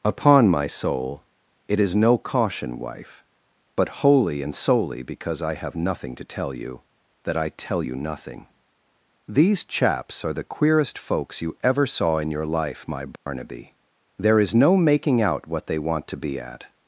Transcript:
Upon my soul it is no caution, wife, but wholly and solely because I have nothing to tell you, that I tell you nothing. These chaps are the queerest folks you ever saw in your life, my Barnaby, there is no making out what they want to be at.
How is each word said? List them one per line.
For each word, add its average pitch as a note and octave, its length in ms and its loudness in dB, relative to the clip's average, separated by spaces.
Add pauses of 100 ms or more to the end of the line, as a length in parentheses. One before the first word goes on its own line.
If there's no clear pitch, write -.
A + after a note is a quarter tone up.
Upon C#3 440 6
my D2 160 2
soul C#2 600 -4 (420)
it G2 120 0
is F#2+ 160 2
no A2+ 220 4
caution, F#2 640 -4
wife, - 440 -14 (520)
but - 260 0
wholly A2 400 4
and C#2+ 120 -6
solely D#2+ 500 0
because D#2 400 -6
I D#2+ 100 -2
have D2+ 220 -8
nothing E2+ 400 -4
to - 100 -12
tell D2 300 -6
you, A#1+ 260 -10 (400)
that E2 160 -2
I D#2+ 120 0
tell F2 340 -4
you B1+ 160 -4
nothing. C#2+ 500 -8 (800)
These E3+ 380 2
chaps - 580 -2
are D#2 100 -2
the - 240 -8
queerest D#3 400 2
folks - 440 -4
you E2 240 -6
ever C3 200 2
saw E2 340 0
in D#2 120 -2
your D2+ 160 -4
life, D#2 400 -4
my C#2 180 -6
Barnaby, B1 680 -12 (420)
there G#2+ 220 4
is G#2 160 2
no D3+ 220 6
making D3 440 4
out E2 280 0
what D#2+ 180 -4
they D#2+ 120 -2
want D#2 280 -2
to - 100 -8
be C#2 220 -6
at. B1 300 -14 (200)